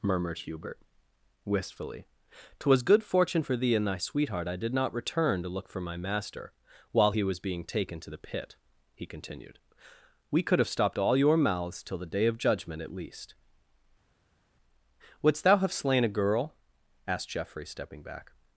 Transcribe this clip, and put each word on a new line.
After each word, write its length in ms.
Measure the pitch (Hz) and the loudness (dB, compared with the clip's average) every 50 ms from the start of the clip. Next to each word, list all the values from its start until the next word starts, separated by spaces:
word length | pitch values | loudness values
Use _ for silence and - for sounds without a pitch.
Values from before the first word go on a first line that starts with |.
murmured 380 | - 98 95 87 90 85 82 - | 0 0 0 0 0 -4 -6 -8
Hubert 400 | - - 80 78 85 - - _ - _ _ _ _ _ _ _ _ _ _ _ _ | -8 -10 -10 -8 -10 -12 -12 _ -20 _ _ _ _ _ _ _ _ _ _ _ _
wistfully. 600 | 101 101 95 90 - - - 82 69 55 - - _ _ _ _ _ - - - - - _ | -2 -2 -2 -2 -6 -10 -10 -10 -10 -10 -12 -14 _ _ _ _ _ -20 -20 -20 -20 -18 _
"'Twas 220 | - 139 135 131 | 4 4 4 6
good 220 | 120 - 202 220 - | 6 4 4 4 4
fortune 400 | - - 185 180 - - 165 | 2 2 2 2 4 0 -2
for 160 | 143 - 127 | 0 0 -2
thee 180 | 120 123 123 117 | 0 2 2 2
and 120 | 107 104 | 2 2
thy 100 | 101 95 | 0 -2
sweetheart 520 | 90 - - - 143 147 127 107 90 85 87 | -4 -6 -4 -2 -2 -2 0 -2 -4 -4 -4
I 80 | 92 | -4
did 180 | 92 107 117 127 | -4 -4 -2 -2
not 180 | 131 131 104 | -2 -2 -2
return 500 | - 120 - - - 165 165 143 104 92 | -4 -6 -6 -4 -2 0 2 2 2 0
to 60 | 85 90 | -2 -4
look 200 | 90 95 - - | -6 -6 -8 -6
for 120 | - 95 | -8 -6
my 160 | 90 87 85 | -6 -6 -6
master 560 | 87 90 95 104 104 101 - - - - - _ _ _ _ - - - _ | -6 -4 -4 -4 -4 -4 -8 -12 -12 -14 -14 _ _ _ _ -20 -20 -20 _
while 220 | - 113 107 107 | 4 4 4 6
he 120 | 101 110 | 4 2
was 160 | 101 98 92 - | 0 0 -2 -2
being 240 | - 98 90 87 | -4 -4 -4 -4
taken 380 | 85 - - 110 98 - 87 82 | -6 -4 -4 -4 -4 -2 -6 -12
to 100 | - - | -10 -12
the 80 | 76 - | -14 -14
pit," 360 | - - - 90 - _ - _ _ _ _ _ _ _ _ | -12 -8 -8 -8 -8 _ -18 _ _ _ _ _ _ _ _
he 120 | - 87 | -14 -12
continued; 520 | - - 78 - - - 67 53 50 - - _ _ _ _ - - - - _ _ _ _ _ _ | -12 -10 -14 -12 -12 -12 -12 -14 -16 -20 -20 _ _ _ _ -20 -20 -20 -20 _ _ _ _ _ _
"we 120 | - 160 | 0 0
could 160 | - - 190 156 | 4 4 4 4
have 100 | 117 - | 4 0
stopped 300 | - - 110 98 - 101 | 2 0 0 2 2 0
all 180 | 98 104 127 | 2 2 4
your 200 | 139 139 147 156 | 4 6 6 4
mouths 460 | 165 147 110 92 90 87 87 90 - | 4 4 2 2 0 -2 -6 -6 -10
till 160 | - - 98 85 | -10 -8 -8 -6
the 80 | 90 | -6
Day 200 | 80 90 101 110 | -4 0 2 2
of 100 | 117 113 | 2 0
Judgment 460 | 117 - 123 110 98 - - 80 78 | 2 0 0 0 0 -4 -10 -8 -8
at 120 | 80 - 87 | -8 -8 -8
least." 400 | 95 85 - - - - - - _ _ _ _ _ _ _ _ _ _ _ _ _ _ _ _ _ _ _ _ _ _ _ _ _ _ _ _ _ _ _ _ _ - - - _ | -10 -10 -10 -12 -16 -18 -18 -20 _ _ _ _ _ _ _ _ _ _ _ _ _ _ _ _ _ _ _ _ _ _ _ _ _ _ _ _ _ _ _ _ _ -20 -20 -14 _
"Wouldst 220 | - 151 147 - - | 2 2 2 4 4
thou 140 | 208 214 | 4 6
have 140 | 190 190 185 | 6 4 -2
slain 320 | - - - 135 131 127 120 | -2 -2 0 2 4 4 4
a 140 | 110 101 | 2 2
girl?" 380 | 104 98 101 107 117 147 156 _ _ _ _ _ _ _ _ _ _ _ | 2 2 2 2 0 -2 -4 _ _ _ _ _ _ _ _ _ _ _
asked 220 | - 92 90 - - | -4 -4 -4 -4 -6
Geoffrey, 360 | - 87 82 - - 76 76 | -6 -6 -6 -6 -8 -12 -12
stepping 360 | - - - 73 - 78 76 | -10 -10 -12 -12 -12 -12 -14
back. 300 | 76 76 73 73 - - _ _ _ _ _ | -12 -12 -12 -14 -14 -18 _ _ _ _ _